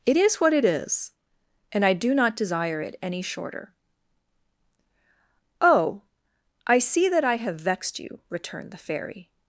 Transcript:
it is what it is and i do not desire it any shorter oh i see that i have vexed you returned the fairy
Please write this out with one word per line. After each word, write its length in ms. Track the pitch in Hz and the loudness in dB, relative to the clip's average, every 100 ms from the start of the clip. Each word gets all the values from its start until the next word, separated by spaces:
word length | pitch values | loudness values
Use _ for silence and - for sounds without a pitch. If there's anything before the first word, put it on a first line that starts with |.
it 120 | - 302 | 2 4
is 240 | 403 - | 2 4
what 120 | 320 | 2
it 120 | 302 | 4
is 480 | 220 151 - - - _ _ _ _ _ _ | 2 0 -4 -8 -8 _ _ _ _ _ _
and 120 | 208 | 0
i 100 | 196 | 2
do 200 | 180 233 | 2 0
not 220 | 277 233 226 | 2 0 0
desire 460 | 202 170 170 156 | -4 -2 -2 -4
it 160 | - - | -8 -8
any 200 | 185 180 | -8 -8
shorter 520 | 180 - - - - _ _ _ _ _ _ _ _ _ _ _ _ _ _ _ _ _ _ _ | -8 -10 -10 -12 -16 _ _ _ _ _ _ _ _ _ _ _ _ _ _ _ _ _ _ _
oh 420 | 349 240 160 202 _ _ _ _ _ _ - | 6 6 4 -4 _ _ _ _ _ _ 2
i 120 | 247 | 2
see 300 | 247 330 370 | 4 2 2
that 140 | 349 | 2
i 120 | 269 233 | 0 -2
have 240 | 226 160 | -4 -4
vexed 400 | 170 185 - - | -4 -4 -6 -10
you 200 | - - _ | -14 -16 _
returned 420 | 170 - 160 - | -10 -10 -12 -14
the 60 | - | -16
fairy 520 | - 151 - 190 175 _ | -8 -8 -8 -14 -20 _